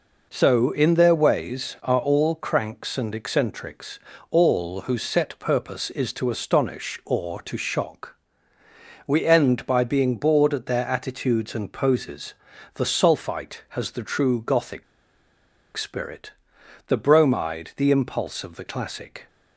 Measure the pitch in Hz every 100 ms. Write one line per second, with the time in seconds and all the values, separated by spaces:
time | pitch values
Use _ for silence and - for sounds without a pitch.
0 | _ _ _ - 151 123 131 170 156 165
1 | 175 165 151 98 82 131 - - 131 127
2 | 131 147 156 165 - 147 107 110 - -
3 | 113 107 - 151 117 - 80 - - -
4 | - - - 165 170 98 87 92 - 123
5 | - 175 156 - - 139 - 95 - -
6 | 123 - 123 113 - 156 107 76 - -
7 | - 117 85 85 - 113 - - 85 78
8 | - _ _ _ _ _ _ - - -
9 | - 147 156 165 139 120 - 127 120 139
10 | 127 113 151 151 147 139 113 120 123 127
11 | - 127 135 113 110 113 101 - 135 127
12 | - 73 - - _ - - - 127 -
13 | 175 151 - 82 73 - _ - 113 -
14 | 107 - 135 120 113 131 - - _ _
15 | _ _ _ _ _ _ _ - - -
16 | 82 78 - _ _ _ - - _ 117
17 | 135 156 147 107 80 82 82 - 139 139
18 | 131 - 82 - 90 85 95 131 107 -
19 | - - - _ _